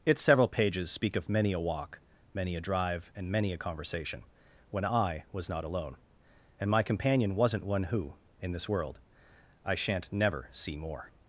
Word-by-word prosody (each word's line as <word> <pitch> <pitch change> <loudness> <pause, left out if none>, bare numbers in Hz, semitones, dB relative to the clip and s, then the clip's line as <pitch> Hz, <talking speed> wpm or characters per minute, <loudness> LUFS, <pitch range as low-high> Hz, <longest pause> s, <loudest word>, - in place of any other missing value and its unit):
Its 155 -1 +5
several 135 -6 +9
pages 95 -6 +1
speak - - +1
of - - -4
many 105 -1 +3
a 90 - -1
walk, 85 -3 -4 0.3
many 90 -2 -3
a 85 - -5
drive, 90 -1 -2
and 95 -3 -8
many 105 -2 +1
a 90 - -5
conversation, 80 -4 -5 0.5
when - - -2
I 95 -10 +1
was 90 -3 -5
not 80 0 -4
alone; 85 -2 -5 0.6
and 100 - -1
my 110 +1 +5
companion 110 -1 +2
wasn't 110 -3 +3
one 100 -1 0
who, - - -3 0.3
in 90 - -5
this 85 0 -3
world, - - -2 0.7
I - - +1
shan't - - -1
never 105 0 +1
see 75 - -1
more. 75 0 -9
95 Hz, 180 wpm, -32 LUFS, 85-105 Hz, 0.7 s, several